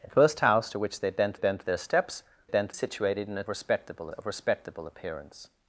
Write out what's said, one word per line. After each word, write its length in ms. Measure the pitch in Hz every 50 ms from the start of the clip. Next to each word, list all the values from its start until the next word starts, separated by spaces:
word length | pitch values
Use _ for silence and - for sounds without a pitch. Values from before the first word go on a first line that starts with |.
| -
The 60 | -
first 300 | - 131 147 156 156 -
house 320 | 151 120 107 110 110 -
to 100 | - 104
which 220 | 107 104 - -
they 100 | - 95
bent 300 | 92 - 104 104 104
bent 320 | - - 98 98 95 -
their 120 | - 90
steps, 460 | 87 - - - 170 202 - - - _ _ _ _ _
bent 300 | - - 104 104 107
situated 560 | - - - - - - 107 98 98 101 104
in 100 | 104 104
a 60 | 98 98 -
respectable 600 | 101 - - - 113 - - - 90 - 85 78
of 140 | 85 - -
respectable 600 | 104 98 - - - 101 - - - - - 80
appearance. 640 | 76 _ - - 90 80 73 71 76 - - - _ _ _ _